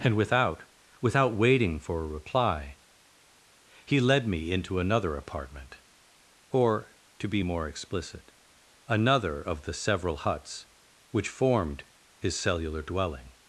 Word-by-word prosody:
And 125 -6 +4
without 105 -1 +3 0.4
without 135 -4 +4
waiting 115 - +4
for 85 -2 -4
a 75 -1 -7
reply, 75 - -1 1.1
he 145 - +4
led 135 0 +5
me 85 -3 -2
into 95 0 -1
another 90 -5 +1
apartment, 70 -1 -11 0.7
or 120 -5 +2 0.2
to - - -4
be 100 -1 0
more 85 -3 -2
explicit, 75 - -8 0.6
another 115 - +3
of 85 -5 -6
the - - -7
several - - -1
huts - - -5 0.4
which - - -1
formed 110 - +1 0.3
his - - -2
cellular 80 -2 -1
dwelling. 75 -8 -4
90 Hz, 125 wpm, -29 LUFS, 80-115 Hz, 1.1 s, led